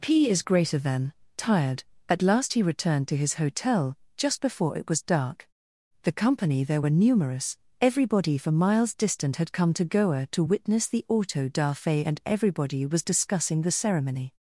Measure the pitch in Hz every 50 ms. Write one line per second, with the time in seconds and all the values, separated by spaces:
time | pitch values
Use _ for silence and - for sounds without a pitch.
0 | - - 320 311 302 247 196 170 - - 190 180 170 - - 143 139 139 131 131
1 | 131 139 - - - - _ - - 233 220 175 143 131 131 - - - - -
2 | _ - 175 170 185 190 208 247 277 - - 247 202 170 151 - - 175 151 143
3 | 139 - 151 139 147 143 - - 156 143 - - - 254 247 190 143 131 139 _
4 | - _ _ - - 285 - - - 254 - - 175 147 - - - - 165 -
5 | - - 180 151 131 123 156 - - _ _ _ _ _ _ _ _ _ _ _
6 | - 175 - - 208 247 277 - 202 156 139 135 135 139 151 151 143 147 151 165
7 | 208 247 262 214 151 127 131 131 - - - _ _ _ _ _ 247 254 247 285
8 | 269 214 220 202 170 160 147 139 - 165 156 160 180 196 214 226 233 214 - -
9 | 220 190 - - - 139 131 - 165 - - - 175 170 160 - 180 160 - 208
10 | 208 190 143 131 135 - - - 165 147 202 - _ - 214 226 - - - 226
11 | - - 226 220 202 - - 147 135 131 - 165 147 143 143 - - 165 156 147
12 | 147 156 151 - _ - 214 202 226 202 165 - 143 135 147 135 139 139 160 165
13 | - - 180 - - - 208 170 - - 165 156 160 175 170 - - 220 190 156
14 | 135 135 131 131 131 135 _ _ _ _